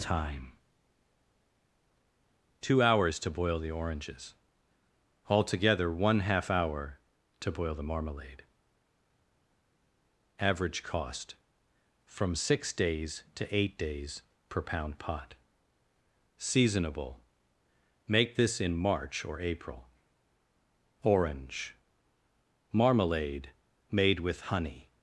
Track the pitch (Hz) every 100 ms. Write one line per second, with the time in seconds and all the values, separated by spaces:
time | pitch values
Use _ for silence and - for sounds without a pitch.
0 | - 85 78 69 64 - _ _ _ _
1 | _ _ _ _ _ _ _ _ _ _
2 | _ _ _ _ _ _ - 131 120 110
3 | 87 - - 80 87 82 80 80 82 76
4 | - - - _ _ _ _ _ _ _
5 | _ _ - 104 101 95 107 98 87 82
6 | 104 110 95 95 - 92 82 73 73 -
7 | _ _ _ _ - 85 82 76 76 80
8 | 78 69 67 69 _ _ _ _ _ _
9 | _ _ _ _ _ _ _ _ _ _
10 | _ _ _ - 98 90 90 - - 85
11 | 65 - - - _ _ _ _ _ _
12 | _ - 95 87 - 147 - - 87 78
13 | 78 - - - - 104 101 - 80 71
14 | 73 - _ _ _ 92 - 82 78 76
15 | - 78 - - _ _ _ _ _ _
16 | _ _ _ _ - 135 120 101 82 71
17 | 65 - _ _ _ _ _ _ _ _
18 | - 107 117 - 113 - 90 85 95 90
19 | - - - 78 87 82 - 58 - _
20 | _ _ _ _ _ _ _ _ _ _
21 | 113 98 85 69 65 - - - _ _
22 | _ _ _ _ _ _ _ 107 123 123
23 | 87 82 73 69 - _ _ _ _ 101
24 | 98 90 87 82 - 95 78 - - _